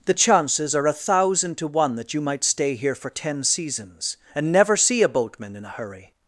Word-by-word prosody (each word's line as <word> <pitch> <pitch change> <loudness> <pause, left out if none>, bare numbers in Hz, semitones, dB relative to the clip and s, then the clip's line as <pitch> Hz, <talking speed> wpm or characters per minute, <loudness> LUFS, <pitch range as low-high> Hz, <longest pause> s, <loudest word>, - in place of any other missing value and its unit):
The 190 - +2
chances 155 - +3
are 145 0 0
a 150 - +2
thousand 185 +2 0
to 160 - -5
one 150 -4 -1
that 115 0 -9
you 150 - -3
might 140 -1 -5
stay 140 -3 +1
here 135 +2 -3
for - - -11
ten 145 -3 -7
seasons, 120 - -2 0.2
and 155 +3 -2
never 205 +2 +5
see 220 +3 +4
a - - +4
boatman 105 -2 -6
in 105 0 -15
a - - -16
hurry. 95 -5 -14
150 Hz, 220 wpm, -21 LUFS, 120-175 Hz, 0.2 s, never